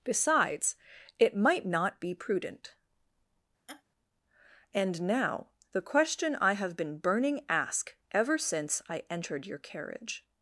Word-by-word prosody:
Besides, 290 +6 +3 0.4
it 465 - +6
might 210 - +4
not 170 -3 0
be 175 +1 -5
prudent. 185 0 -5 2.0
And 190 -4 0
now 215 +8 0 0.2
the - - -1
question 315 +1 +2
I 195 -4 +4
have 190 -4 -4
been 150 -3 -5
burning 260 - +1
ask - - 0 0.2
ever 315 +1 +3
since 155 - 0
I 165 -1 -6
entered 165 -5 -6
your - - -9
carriage. - - -10
200 Hz, 120 wpm, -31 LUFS, -, 2.0 s, it